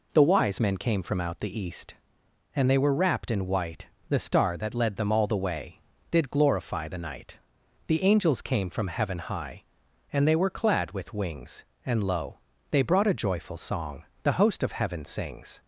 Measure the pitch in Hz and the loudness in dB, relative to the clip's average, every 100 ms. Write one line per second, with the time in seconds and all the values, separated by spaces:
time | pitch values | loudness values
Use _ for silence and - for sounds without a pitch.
0 | _ 160 147 196 113 - 107 95 120 101 | _ 6 6 6 2 2 0 2 0 0
1 | - 95 87 82 104 107 92 - - - | 0 -2 -2 -4 -6 -4 -4 -6 -10 -14
2 | _ _ _ _ _ - 127 135 143 139 | _ _ _ _ _ -2 2 2 2 2
3 | 185 131 - 107 92 95 85 - - _ | 0 -2 -2 -2 0 -2 -2 -8 -18 _
4 | - 135 - 170 98 85 107 117 117 98 | -2 -2 2 2 2 0 -4 0 -2 0
5 | 104 110 104 104 95 80 73 - _ _ | 0 2 2 0 0 -4 -8 -16 _ _
6 | _ 170 143 143 147 98 - 80 78 87 | _ 0 2 2 4 2 -2 -6 -6 -6
7 | 82 69 - - _ _ _ _ - 160 | -6 -8 -14 -20 _ _ _ _ -2 2
8 | 185 214 170 127 - 117 92 - 95 - | 4 4 4 0 0 -2 0 -2 -4 -2
9 | 98 87 - 92 73 90 _ _ _ _ | -2 -4 -4 -6 -6 -12 _ _ _ _
10 | _ 143 147 160 185 - 220 131 87 95 | _ 0 2 2 0 0 0 2 0 -6
11 | - 104 92 73 62 - - _ - 117 | -6 -4 -4 -4 -8 -10 -12 _ -2 0
12 | 98 90 69 - _ _ _ 143 123 185 | 2 0 -4 -10 _ _ _ 0 2 2
13 | 214 135 101 87 - 87 - 92 78 69 | 2 0 0 -2 -4 -8 -4 -2 -4 -8
14 | - _ 147 - 214 - - - 104 85 | -16 _ -2 2 2 2 -6 -2 -2 -2
15 | 71 - 80 58 62 - | -4 -4 -4 -8 -12 -12